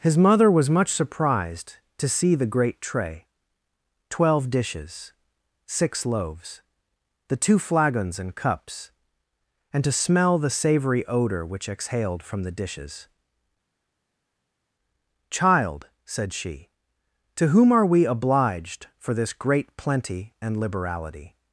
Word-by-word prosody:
His 165 Hz, -1 st, +2 dB
mother 215 Hz, +4 st, +7 dB
was 160 Hz, -8 st, +4 dB
much 180 Hz, +6 st, +3 dB
surprised 125 Hz, -, -2 dB, 0.2 s
to 140 Hz, -, -1 dB
see 175 Hz, +7 st, +3 dB
the 135 Hz, -7 st, 0 dB
great 120 Hz, +1 st, -1 dB
tray, 80 Hz, 0 st, -6 dB, 0.8 s
twelve 155 Hz, -6 st, +2 dB
dishes, 90 Hz, -, -5 dB, 0.5 s
six -, -, -2 dB
loaves, 90 Hz, -8 st, -6 dB, 0.6 s
the 135 Hz, -, -2 dB
two 205 Hz, -, +4 dB
flagons 145 Hz, -, 0 dB
and 95 Hz, -1 st, -9 dB
cups, -, -, -5 dB, 0.8 s
and 140 Hz, -, -1 dB
to 145 Hz, -, 0 dB
smell 180 Hz, +5 st, +3 dB
the 145 Hz, -2 st, -1 dB
savory 135 Hz, -3 st, +1 dB
odor 115 Hz, -8 st, -2 dB
which 95 Hz, +4 st, -9 dB
exhaled 100 Hz, -4 st, -5 dB
from 100 Hz, +1 st, -8 dB
the 90 Hz, -1 st, -9 dB
dishes. 75 Hz, -8 st, -10 dB, 2.2 s
"Child," 140 Hz, -, +2 dB, 0.2 s
said 100 Hz, -4 st, -6 dB
she, 85 Hz, -2 st, -9 dB, 0.7 s
"to 165 Hz, -2 st, +2 dB
whom 240 Hz, +8 st, +7 dB
are 225 Hz, -4 st, +5 dB
we 175 Hz, -1 st, +5 dB
obliged 125 Hz, -8 st, -1 dB
for 125 Hz, -, -6 dB
this 115 Hz, -1 st, -2 dB
great 140 Hz, +2 st, -2 dB
plenty 110 Hz, -7 st, -5 dB
and 110 Hz, -1 st, -5 dB
liberality? 90 Hz, -7 st, -7 dB
120 Hz, 125 wpm, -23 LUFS, -, 2.2 s, mother